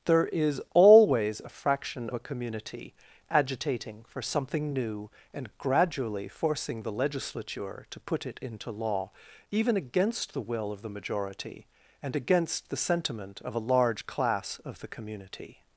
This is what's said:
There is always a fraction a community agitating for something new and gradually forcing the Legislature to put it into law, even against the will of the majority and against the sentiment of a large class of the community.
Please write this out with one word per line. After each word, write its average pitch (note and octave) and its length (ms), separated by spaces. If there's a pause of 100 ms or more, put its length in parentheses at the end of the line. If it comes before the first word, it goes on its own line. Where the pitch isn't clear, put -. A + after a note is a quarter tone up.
There E3 220
is D3+ 340 (120)
always F3 680
a - 80
fraction C3 640
a A#2+ 60
community A#2+ 760 (360)
agitating B2+ 760
for C3 140
something D3 500
new G#2+ 360 (240)
and C3 160 (100)
gradually B2+ 720
forcing C#3 540
the G#2+ 100
Legislature A2+ 1000
to - 100
put - 260
it A#2+ 160
into A#2 280
law, G#2 400 (400)
even G#3+ 260
against F#3 560
the C3+ 80
will G#2+ 300
of G2+ 120
the A2 60
majority G2+ 760 (380)
and C3 140
against E3 520
the C3+ 80
sentiment A2+ 680
of A#2 100
a A2+ 40
large A#2 480
class A2+ 580
of A#2+ 160
the - 60
community. G#2+ 760 (140)